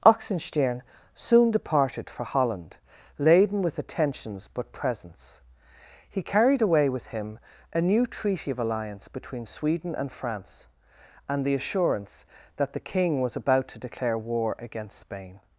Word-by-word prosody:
Oxenstiern 165 - +4 0.3
soon 235 -1 +6
departed 150 - +1
for - - -6
Holland, 115 - -1 0.4
laden 190 +7 +6
with 170 -5 -1
attentions 110 - -3
but 125 - -7
presents: 110 - -5 0.7
he 195 - -4
carried 240 +8 +4
away 160 -9 +5
with 130 -2 -5
him 110 -1 -7 0.4
a 165 - +2
new 210 +8 +4
treaty 200 - -2
of 130 - -3
alliance 110 -4 -3
between 125 -2 -9
Sweden 160 +6 -1
and 135 -2 -4
France, 110 -6 -6 0.6
and 140 -1 -1
the 140 - +2
assurance 140 - 0 0.3
that 140 -1 -1
the - - -4
king 175 -7 0
was 125 -2 -1
about 130 -1 +2
to - - -8
declare 120 -2 -3
war 115 0 -2
against 110 -3 -7
Spain. 95 -1 -7
135 Hz, 140 wpm, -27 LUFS, 115-175 Hz, 0.7 s, soon